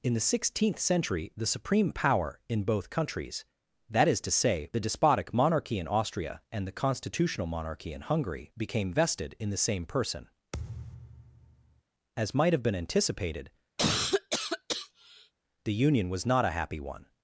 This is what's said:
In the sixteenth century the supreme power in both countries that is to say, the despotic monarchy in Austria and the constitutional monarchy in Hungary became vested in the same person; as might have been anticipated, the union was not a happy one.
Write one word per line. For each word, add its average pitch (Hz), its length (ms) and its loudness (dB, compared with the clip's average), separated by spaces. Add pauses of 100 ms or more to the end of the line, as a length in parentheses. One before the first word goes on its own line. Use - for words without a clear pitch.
In 120 120 2
the 113 120 0
sixteenth - 520 0
century 107 580 0
the 110 80 -2
supreme 196 460 2
power 95 480 2 (100)
in 110 140 2
both 104 260 0
countries - 560 -4 (420)
that 120 200 4
is 131 140 2
to 95 100 -4
say, 87 400 2
the 117 80 0
despotic 113 520 2
monarchy 131 460 2
in 85 100 -4
Austria 95 540 -2 (100)
and 98 160 -4
the 92 40 -6
constitutional 135 760 -2
monarchy 80 480 -4
in 71 80 -10
Hungary 110 560 -2
became 101 380 -2
vested 110 460 0
in 104 100 -2
the 98 80 -2
same 92 280 -2
person; 92 440 -4 (1900)
as 113 180 -2
might 170 200 4
have 135 80 0
been 110 140 2
anticipated, 85 760 -2 (2250)
the 107 100 0
union 120 340 4
was 92 160 -2
not 123 220 4
a 82 100 0
happy 80 240 -4
one. 69 280 -10 (160)